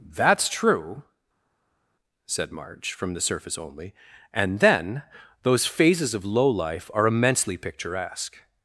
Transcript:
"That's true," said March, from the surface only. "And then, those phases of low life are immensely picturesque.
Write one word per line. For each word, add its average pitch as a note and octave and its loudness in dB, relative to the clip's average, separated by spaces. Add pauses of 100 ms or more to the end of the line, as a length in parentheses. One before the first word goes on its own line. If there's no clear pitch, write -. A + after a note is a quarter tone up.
"That's A#2 2
true," A#2 0 (1200)
said D#2+ -4
March, - -12
from F2+ -4
the E2+ -6
surface - -4
only. D#2+ -12 (400)
"And G2+ 0
then, B2+ 2 (400)
those B2+ 4
phases E3 2
of F#2+ -6
low A#2+ 2
life E2+ -4
are G#2+ 4
immensely A#2 2
picturesque. - -8 (220)